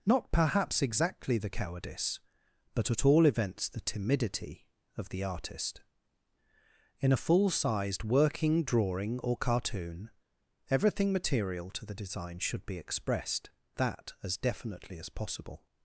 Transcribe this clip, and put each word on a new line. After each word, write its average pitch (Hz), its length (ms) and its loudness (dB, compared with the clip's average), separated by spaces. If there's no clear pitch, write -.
not 226 260 2
perhaps 165 500 2
exactly 131 560 0
the 101 120 -2
cowardice, 87 720 -4
but 117 160 0
at 117 140 2
all 156 220 8
events 107 420 2
the - 120 -8
timidity, 104 880 -2
of 98 100 -8
the 95 140 -4
artist. - 580 -8
In 135 120 4
a 131 60 6
full 190 340 4
sized 101 540 0
working 151 600 2
drawing 107 580 0
or 120 160 0
cartoon 98 720 -2
everything 196 440 2
material 98 580 0
to - 140 -10
the 101 100 -8
design 90 440 -8
should - 260 -4
be 92 120 -6
expressed, - 760 -4
that - 360 -4
as 92 140 -6
definitely 104 600 -6
as 82 120 -12
possible. - 560 -8